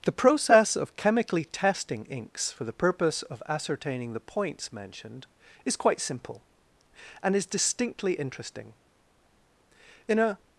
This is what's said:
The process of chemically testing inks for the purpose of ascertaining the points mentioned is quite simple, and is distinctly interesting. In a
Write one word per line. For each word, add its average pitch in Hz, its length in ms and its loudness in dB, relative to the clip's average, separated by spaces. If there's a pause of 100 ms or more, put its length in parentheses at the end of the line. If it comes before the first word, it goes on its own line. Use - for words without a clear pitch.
The - 80 2
process - 640 6
of - 200 -4
chemically 214 500 2
testing 165 600 -2
inks - 460 -8
for - 120 -10
the 113 100 -6
purpose 175 480 0
of - 260 -12
ascertaining 135 640 -4
the 113 60 -6
points - 540 -6
mentioned 110 540 -14 (360)
is - 120 -2
quite - 240 2
simple, - 420 -8 (800)
and 196 140 0
is 202 100 0
distinctly - 680 -2
interesting. 113 600 -8 (1300)
In 214 100 4
a 220 220 2 (180)